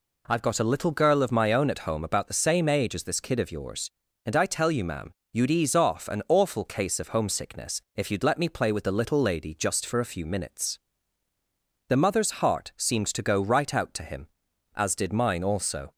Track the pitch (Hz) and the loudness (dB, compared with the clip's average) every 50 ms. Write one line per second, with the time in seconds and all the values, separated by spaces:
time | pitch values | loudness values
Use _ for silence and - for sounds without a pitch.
0 | _ _ _ _ _ - 120 113 - 117 110 - 113 110 135 - - 175 147 - | _ _ _ _ _ -2 -2 0 0 -2 0 2 2 0 0 2 0 -2 2 4
1 | 156 151 147 143 135 113 123 113 110 107 110 131 147 135 - - - - 78 76 | 4 4 6 4 2 2 2 2 4 4 4 4 2 2 0 -2 -4 -4 -4 -4
2 | 82 82 - 101 - _ - - - 160 160 180 165 151 147 147 127 104 - 87 | -2 0 0 -2 0 _ -2 0 2 2 2 2 2 2 2 2 0 -2 -4 -6
3 | - - 85 - - - 135 117 92 - 87 73 67 60 53 - - - _ _ | -6 -4 -6 -6 -2 -2 -2 -2 -2 -4 -6 -8 -8 -8 -8 -8 -10 -10 _ _
4 | _ _ _ _ _ 117 110 151 190 - - - 160 165 165 127 90 85 76 67 | _ _ _ _ _ -2 0 0 0 0 0 0 0 0 2 0 -2 -2 -4 -6
5 | 50 - - _ _ _ - 113 123 131 160 170 160 127 - 170 160 110 80 - | -10 -14 -20 _ _ _ 0 0 2 2 4 2 2 4 4 4 4 4 0 -2
6 | - - - 104 - - 160 190 202 - - 113 95 - - - 101 87 - - | -6 -6 -6 -6 2 4 4 4 4 2 -2 -6 -6 -4 -2 -2 -2 -2 -2 -4
7 | 87 - - 113 107 98 - - - _ - - 58 - - - _ _ _ - | -6 -2 -2 0 0 0 -2 -4 -6 _ -12 -14 -10 -8 -8 -8 _ _ _ -6
8 | 98 - 104 95 - 143 - - 175 165 _ - 123 110 107 104 - 98 95 104 | -4 -2 -2 0 2 0 2 2 -2 -4 _ 0 0 0 0 0 0 0 0 0
9 | 113 - 151 147 135 101 87 80 - 78 80 _ - 101 - - - - - 120 | 0 0 2 2 2 2 0 -2 -4 -8 -6 _ -2 0 0 -2 -4 -2 -2 -2
10 | 120 - - 92 82 78 95 98 78 - _ - - - - - _ _ _ _ | -2 -2 -6 -6 -4 -4 -4 -4 -4 -8 _ -6 -6 -6 -6 -8 _ _ _ _
11 | _ _ _ _ _ _ _ _ _ _ _ _ _ _ _ _ _ _ 123 131 | _ _ _ _ _ _ _ _ _ _ _ _ _ _ _ _ _ _ 2 4
12 | 160 196 202 226 208 - - - - 131 90 - - - _ - - - 123 110 | 4 4 4 2 0 0 -2 0 2 2 2 0 -4 -12 _ -4 -2 0 0 0
13 | 104 - - - 104 - 104 98 98 101 120 139 147 - - 120 92 - _ - | 0 -2 -4 -2 0 2 2 2 2 2 2 2 2 0 -2 -2 -2 -2 _ -12
14 | 80 - 76 69 69 _ _ _ _ _ _ _ _ _ _ - 104 95 - - | -8 -8 -10 -10 -10 _ _ _ _ _ _ _ _ _ _ -2 0 0 0 -2
15 | 101 87 101 113 123 113 92 85 90 98 104 95 - - - 76 69 - _ | -2 -2 0 0 2 2 0 0 0 0 0 0 -2 -4 -4 -6 -10 -10 _